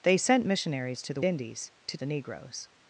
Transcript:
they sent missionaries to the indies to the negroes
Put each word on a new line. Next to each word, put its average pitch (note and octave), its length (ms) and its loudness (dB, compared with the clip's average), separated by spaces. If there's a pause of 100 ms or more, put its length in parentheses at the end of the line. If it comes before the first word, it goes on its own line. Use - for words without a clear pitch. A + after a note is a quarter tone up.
they F#3 140 6
sent B3+ 300 4
missionaries C3+ 560 -2
to D3 100 -6
the C#3 100 -2
indies C3 480 -4 (160)
to - 120 -10
the C3 80 -6
negroes C3 600 -8 (220)